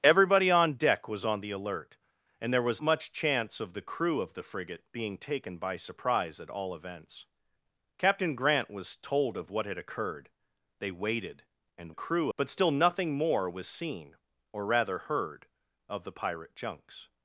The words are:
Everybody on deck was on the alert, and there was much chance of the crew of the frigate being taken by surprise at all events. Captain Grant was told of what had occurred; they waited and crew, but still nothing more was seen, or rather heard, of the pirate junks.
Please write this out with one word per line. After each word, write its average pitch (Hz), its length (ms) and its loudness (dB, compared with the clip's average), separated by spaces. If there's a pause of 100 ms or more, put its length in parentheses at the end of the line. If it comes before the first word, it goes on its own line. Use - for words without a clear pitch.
Everybody 185 460 8
on 170 280 6
deck 127 300 4
was 104 160 -4
on 107 180 0
the 104 100 -6
alert, 98 460 -6 (440)
and 117 100 -2
there 127 100 4
was 120 200 0
much 151 320 0
chance 131 440 0
of 98 140 -6
the 101 80 -6
crew 165 400 -2
of 90 140 -4
the 90 80 -8
frigate 87 500 -8
being 107 240 -4
taken 131 400 -6
by 92 220 -4
surprise 92 640 -2
at 80 80 -12
all 95 260 -6
events. 85 480 -14 (720)
Captain 180 380 2
Grant 135 340 2
was 98 280 -10
told 135 400 0
of 82 120 -8
what 104 140 -2
had 98 140 -4
occurred; 82 500 -8 (520)
they 101 120 -4
waited 95 520 -4 (340)
and 82 180 -14
crew, 160 460 -2
but 135 140 -2
still 175 220 2
nothing 165 420 2
more 139 360 2
was 90 180 -8
seen, 90 500 -8 (340)
or 104 140 -4
rather 110 420 0
heard, 87 380 -4 (420)
of 95 160 -6
the 92 80 -10
pirate 85 420 -6
junks. - 540 -12 (180)